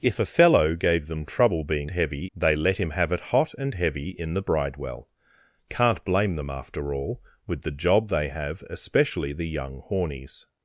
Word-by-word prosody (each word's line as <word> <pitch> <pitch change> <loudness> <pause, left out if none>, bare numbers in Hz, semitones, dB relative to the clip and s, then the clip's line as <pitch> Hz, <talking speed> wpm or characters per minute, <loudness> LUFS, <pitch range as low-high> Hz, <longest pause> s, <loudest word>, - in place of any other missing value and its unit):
If 125 -4 +1
a - - +3
fellow 165 - +6
gave 85 -2 +2
them 80 -1 -6
trouble 90 - +2
being 75 0 -3
heavy 80 -2 -2
they 80 -1 +4
let 90 +5 +2
him 95 -5 -2
have 85 +2 0
it 90 - -4
hot 130 +6 +3
and 135 0 -3
heavy 80 -3 -2
in 85 -2 -6
the 95 - -1
bridewell. 70 -5 -3 0.6
Can't 120 -1 +2
blame 95 0 +1
them 70 -2 -5
after 70 +2 -6
all 70 0 -5 0.2
with - - -4
the 70 - -5
job 95 +7 +3
they 75 -6 +1
have 75 +4 -6
especially 70 0 0
the 80 +2 -5
young 65 -4 -6
hornies. 75 -9 -4
80 Hz, 185 wpm, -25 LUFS, 70-95 Hz, 0.6 s, fellow